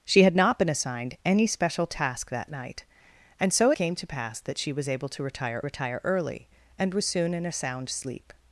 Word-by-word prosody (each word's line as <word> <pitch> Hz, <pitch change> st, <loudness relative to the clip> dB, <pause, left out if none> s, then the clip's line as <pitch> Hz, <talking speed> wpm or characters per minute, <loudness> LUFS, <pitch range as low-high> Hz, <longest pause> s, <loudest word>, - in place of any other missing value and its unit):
She 195 Hz, -2 st, +9 dB
had 190 Hz, -2 st, +7 dB
not 185 Hz, 0 st, +5 dB
been 195 Hz, -4 st, +3 dB
assigned 125 Hz, -4 st, -3 dB
any 205 Hz, +5 st, +5 dB
special 170 Hz, -4 st, 0 dB
task 135 Hz, -7 st, -3 dB
that -, -, -6 dB
night, -, -, -10 dB, 0.6 s
and 190 Hz, -1 st, +2 dB
so 235 Hz, +7 st, +7 dB
came 175 Hz, -, -1 dB
to 180 Hz, +2 st, -6 dB
pass 115 Hz, -8 st, -7 dB
that 135 Hz, -, -8 dB
she 150 Hz, -, -2 dB
was 145 Hz, 0 st, -4 dB
able 135 Hz, +1 st, -3 dB
to -, -, -7 dB
retire 125 Hz, -4 st, -5 dB
retire 130 Hz, -3 st, -5 dB
early, 180 Hz, -4 st, -2 dB, 0.3 s
and 190 Hz, -1 st, 0 dB
was 205 Hz, -1 st, +1 dB
soon 175 Hz, -3 st, +1 dB
in 170 Hz, 0 st, -4 dB
a 175 Hz, -, -4 dB
sound 130 Hz, -3 st, -4 dB
sleep. 130 Hz, -2 st, -7 dB
155 Hz, 210 wpm, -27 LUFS, 130-185 Hz, 0.6 s, She